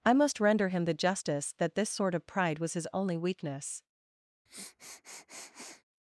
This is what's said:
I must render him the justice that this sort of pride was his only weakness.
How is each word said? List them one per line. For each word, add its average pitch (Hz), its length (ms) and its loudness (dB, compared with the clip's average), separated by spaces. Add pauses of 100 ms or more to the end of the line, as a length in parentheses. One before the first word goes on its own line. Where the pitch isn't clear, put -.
I 233 100 6
must 285 260 4
render 208 300 4
him 180 160 0
the 165 100 2
justice 165 640 -2
that 170 160 0
this 202 140 0
sort 190 260 0
of 165 100 -4
pride 170 320 -2
was 160 160 -4
his 165 180 -4
only 190 260 -2
weakness. 165 680 -6 (2250)